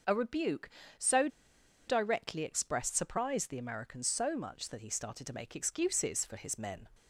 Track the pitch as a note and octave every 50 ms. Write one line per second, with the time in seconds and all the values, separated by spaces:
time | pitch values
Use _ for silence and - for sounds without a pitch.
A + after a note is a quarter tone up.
0 | _ G3+ G3+ A3 B3 A#3 - D#4 E4 A3+ D3 - - - - - - - - _
1 | - - C4 C4 C#4+ D4+ - _ _ - _ - _ _ _ _ - - B3+ A3+
2 | G#3+ G#3+ A#3 - - - - D#3+ D#3 - - - - _ C#3 B2 - - - -
3 | F3+ - - A3+ A#3+ C4+ C#4+ A3 - - C#3 B2 A#2+ A#2+ A2+ G#2+ A2 - - B3
4 | A#3+ - - - A#3 A#3 A#3 A3+ D3+ G2+ - - - - - A2 A2+ G#2 - -
5 | - G#2+ A2+ - C3+ - A#2+ A2+ A#2 - - - - - - - E4+ F4+ - -
6 | - - - - - - - - - - - - A2 G2+ F#2 - A2 - - -
7 | _